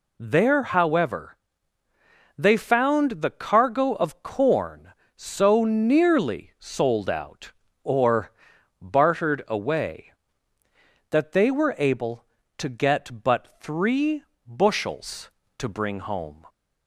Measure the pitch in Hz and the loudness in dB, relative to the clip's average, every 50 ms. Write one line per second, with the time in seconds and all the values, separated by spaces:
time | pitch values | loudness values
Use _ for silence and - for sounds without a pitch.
0 | _ _ _ _ 117 110 123 156 208 254 285 294 247 - - 180 175 160 151 170 | _ _ _ _ -8 0 2 2 4 4 2 0 0 0 0 0 2 2 2 0
1 | 170 127 104 82 - - _ _ _ _ _ _ _ _ _ _ _ _ _ _ | 0 0 -4 -8 -10 -14 _ _ _ _ _ _ _ _ _ _ _ _ _ _
2 | _ _ _ _ _ _ _ - 143 196 226 214 - - 233 233 254 277 294 302 | _ _ _ _ _ _ _ 0 2 4 4 2 2 2 2 2 4 2 2 2
3 | 294 269 220 156 156 147 - _ - - 202 220 247 262 214 269 269 269 233 - | 0 0 -2 -4 -4 -6 -6 _ -4 2 4 4 4 4 0 -2 -2 -2 0 -2
4 | 175 170 - _ _ - - - 277 254 180 110 90 82 78 76 76 - _ _ | -2 -4 -4 _ _ -12 -2 0 2 4 4 2 0 -6 -10 -16 -20 -20 _ _
5 | _ _ _ _ - - - - 196 202 214 226 226 220 220 220 220 226 277 311 | _ _ _ _ -16 -14 -2 2 2 4 4 4 2 0 0 0 2 4 4 4
6 | 349 349 330 269 170 120 98 78 - _ _ _ - - - - 156 131 117 107 | 4 4 2 2 0 -2 -6 -8 -10 _ _ _ -20 -14 -2 0 0 2 2 0
7 | 98 98 85 78 73 71 - _ - - _ _ _ _ _ _ _ - 135 139 | -2 -2 -4 -4 -6 -10 -16 _ -20 -20 _ _ _ _ _ _ _ -2 0 2
8 | 123 120 117 113 104 - _ _ _ _ _ _ _ _ _ _ 101 92 98 139 | 2 2 2 0 -2 -6 _ _ _ _ _ _ _ _ _ _ -16 -2 2 2
9 | 147 170 160 - 170 156 147 135 - - 110 104 101 127 160 160 117 87 80 82 | 4 4 2 -2 -2 -4 -4 -4 -4 -6 -6 -4 -2 -2 -2 -2 -4 -6 -8 -12
10 | _ _ _ _ _ _ _ _ _ _ _ _ _ _ _ _ _ _ _ _ | _ _ _ _ _ _ _ _ _ _ _ _ _ _ _ _ _ _ _ _
11 | _ _ - 156 151 _ - 185 202 262 269 277 311 294 - - 143 139 131 120 | _ _ -2 -2 0 _ 0 2 2 2 2 0 -2 -2 0 0 0 0 0 0
12 | 123 117 117 113 _ _ _ _ _ _ _ - - 139 123 110 143 139 147 - | -4 -8 -8 -10 _ _ _ _ _ _ _ -8 -8 -8 -4 0 0 0 0 0
13 | _ - 123 107 _ 135 120 113 _ _ _ _ - - 151 165 190 226 254 277 | _ -12 -18 -4 _ 0 0 0 _ _ _ _ -12 -8 -4 -2 0 0 0 0
14 | 294 302 311 294 _ _ _ _ _ 117 117 123 190 208 - - - 101 76 62 | -2 -2 -4 -6 _ _ _ _ _ -20 -2 2 2 2 2 0 -4 -6 -8 -8
15 | - - - - - - _ _ _ _ _ - - 107 92 107 107 104 101 95 | -12 -14 -14 -16 -18 -20 _ _ _ _ _ -10 -10 -8 -4 -4 -4 -4 -4 -6
16 | 85 104 104 92 80 76 73 78 78 - _ _ _ _ _ _ _ | -8 -6 -6 -6 -8 -10 -14 -20 -20 -20 _ _ _ _ _ _ _